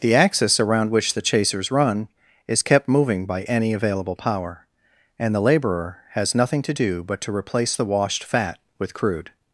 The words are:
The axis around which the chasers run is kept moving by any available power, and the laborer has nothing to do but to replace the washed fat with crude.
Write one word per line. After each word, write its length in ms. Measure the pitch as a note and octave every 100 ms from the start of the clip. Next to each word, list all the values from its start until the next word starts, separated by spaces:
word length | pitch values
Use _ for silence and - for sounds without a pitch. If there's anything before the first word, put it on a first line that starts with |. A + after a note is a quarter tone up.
The 140 | A#2
axis 440 | A#2+ F#3+ - G#2+ -
around 300 | G#2+ A2 A2
which 240 | A2 -
the 80 | A2
chasers 480 | - A2 G2+ G2 F#2+
run 400 | C3+ C#3 G#2 A2 _ _ _ -
is 160 | A2+
kept 240 | - C#3+ -
moving 400 | C#3 C#3 F#2+ F#2+
by 160 | F#2
any 280 | - A#2 A2+
available 440 | G#2+ G#2+ F#2+ F#2+
power, 520 | F2+ A#2+ G2+ F2 E2+ _ _ _ _ _ -
and 140 | A2+
the 60 | G#2
laborer 600 | G#2+ D#3 B2 F2 F2 - _
has 200 | A2+ G2+
nothing 300 | B2 B2 D3
to 100 | C3+
do 320 | D3 A2 F2
but 160 | F2+ G2
to 140 | - G2+
replace 400 | - B2 A#2 -
the 80 |
washed 400 | G#2+ G2+ G2+ -
fat 360 | - B2 F#2+ - _ _
with 160 | F#2+
crude. 380 | - A2 E2 - _ _